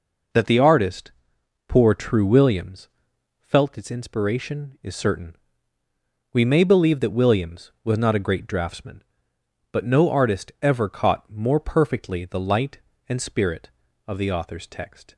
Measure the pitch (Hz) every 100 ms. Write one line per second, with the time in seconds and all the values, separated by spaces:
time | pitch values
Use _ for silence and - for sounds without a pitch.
0 | _ _ _ 113 107 120 143 156 98 -
1 | - _ _ _ _ _ _ 127 117 101
2 | - 113 98 127 139 92 92 98 - _
3 | _ _ _ _ _ 143 143 - - 120
4 | - 113 101 123 - 147 143 - - -
5 | 107 85 85 - _ _ _ _ _ _
6 | _ _ _ 123 117 151 185 190 160 147
7 | 117 113 123 104 85 87 - _ 113 107
8 | 117 107 95 95 - 92 85 - - 82
9 | _ _ _ _ _ _ _ - 113 135
10 | 165 139 123 98 - _ 143 123 101 -
11 | 101 90 _ 107 113 151 - 165 151 120
12 | - 90 90 92 95 104 139 - _ _
13 | _ 123 - - 95 - - _ _ _
14 | - 98 98 90 85 85 - - - -
15 | -